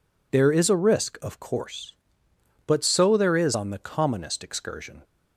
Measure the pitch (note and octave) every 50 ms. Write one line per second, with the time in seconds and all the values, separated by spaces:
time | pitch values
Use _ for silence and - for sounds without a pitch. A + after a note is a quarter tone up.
0 | _ _ _ _ _ _ - C3 C3+ C#3+ D3+ E3 E3+ - G3+ E3+ F3+ G#3+ G#3 -
1 | - - - - - F2+ - _ - - C3 A2 - - - - - - _ _
2 | _ _ _ _ _ _ _ _ _ _ _ _ _ - D3+ D3 - - - -
3 | F3+ G3 A3 G#3 G3+ F#3 E3 E3 E3+ D3+ B2 A2 G2+ G2 G2+ F#2+ _ - - -
4 | D#3 D3 A#2+ F#2+ D#2+ C#2+ - - - - - - - - D2+ D#2 - - - D2
5 | - _ _ _ _ _ _